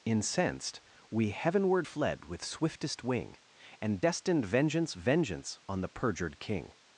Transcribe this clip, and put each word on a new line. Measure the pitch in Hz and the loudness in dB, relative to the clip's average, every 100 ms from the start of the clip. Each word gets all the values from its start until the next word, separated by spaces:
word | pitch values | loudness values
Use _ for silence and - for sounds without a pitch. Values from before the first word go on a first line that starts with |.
Incensed, | 113 110 101 - 170 67 - - - - - | 2 2 2 2 2 0 -10 -12 -20 -20 -4
we | 113 107 | 0 0
heavenward | 98 165 196 190 185 | 0 0 2 4 2
fled | 156 147 120 69 76 | 0 -2 0 -2 -8
with | 87 | -10
swiftest | - - 156 - 156 - | -8 -2 -2 -2 -6 -4
wing, | 120 123 57 - _ - - - | -2 -2 -2 -14 _ -20 -20 -4
And | 107 98 | -2 2
destined | 160 175 - 165 | 2 2 2 2
vengeance | 101 120 151 156 165 | 4 2 4 2 -2
vengeance | 90 92 156 135 76 67 - - | 0 2 2 2 -4 -8 -12 -4
on | 95 | -2
the | 90 | -2
perjured | - 123 87 85 73 | -2 -2 0 -4 -6
king. | - 98 53 - _ | -4 -4 -4 -18 _